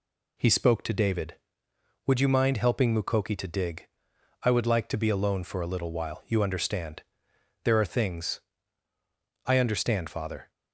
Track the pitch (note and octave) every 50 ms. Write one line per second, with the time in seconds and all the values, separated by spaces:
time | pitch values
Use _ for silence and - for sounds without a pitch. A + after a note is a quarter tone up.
0 | _ _ _ _ _ _ _ _ - A#2+ - - - C3 A#2 - _ - G#2+ F#2+
1 | G#2 G2+ F#2 F2 D#2+ D#2+ - _ _ _ _ _ _ _ _ _ _ _ _ _
2 | _ - C3 B2 C3+ C3+ C3+ C3 C3 C3+ C3+ G#2 - B2 A#2+ - C3 A#2+ A2+ A2
3 | G#2 - - A2 G2 - G#2 - - F2 - G2 F#2 E2+ D#2+ E2+ - _ _ _
4 | _ _ _ _ _ _ _ _ - B2+ B2+ A#2+ A2 A#2 A#2 A#2 A2 _ - G#2+
5 | A2 G#2+ G#2 G2 G2+ G2+ G2 F#2+ F2 - - F#2 E2+ F2 F#2 F2 E2+ E2+ E2 E2
6 | E2 D#2 D#2 - _ _ A2+ A2 G#2 G2 F#2 F2+ - - - F#2 E2+ D#2 D#2 -
7 | - _ _ _ _ _ _ _ _ _ _ _ _ A#2+ A2+ A2 G#2 - - B2+
8 | A2 F#2+ F2 E2+ E2 - - - _ _ _ _ _ _ _ _ _ _ _ _
9 | _ _ _ _ _ _ _ _ _ - C3 C3 B2+ A2+ A2 - - - A2 F#2
10 | E2 - - D#2+ D#2 D#2 D#2+ C#2+ - _ _ _ _ _